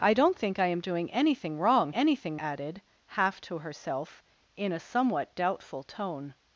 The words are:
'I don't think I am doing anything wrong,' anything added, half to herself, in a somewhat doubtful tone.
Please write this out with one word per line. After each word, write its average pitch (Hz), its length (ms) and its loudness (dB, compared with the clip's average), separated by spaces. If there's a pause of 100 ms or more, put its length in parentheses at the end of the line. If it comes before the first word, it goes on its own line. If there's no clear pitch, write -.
'I 214 120 6
don't 349 220 4
think 196 200 -2
I 190 80 4
am 175 160 0
doing 170 300 -2
anything 220 480 0
wrong,' 196 340 4
anything 202 480 0
added, 151 420 -6 (280)
half 190 340 0
to 175 160 -8
herself, 147 640 -8 (340)
in 196 160 -2
a 165 60 -2
somewhat 220 560 0
doubtful 175 480 -2
tone. 143 540 -8 (200)